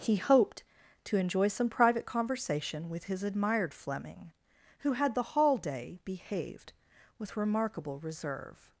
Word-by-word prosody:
He 220 - +3
hoped 235 +3 +5 0.4
to 205 - 0
enjoy 190 +2 +2
some 235 +4 0
private 235 0 +5
conversation 175 - -2
with 170 0 -7
his 190 -1 -4
admired 205 -3 0
Fleming, 165 +6 -9 0.5
who 285 -1 +1
had 280 0 +1
the 245 +5 -3
hall 300 -3 +6
day 145 - -7
behaved 190 +1 -7 0.5
with 215 0 -9
remarkable 210 -9 -1
reserve. 155 -3 -8
205 Hz, 135 wpm, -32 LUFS, 165-235 Hz, 0.5 s, hall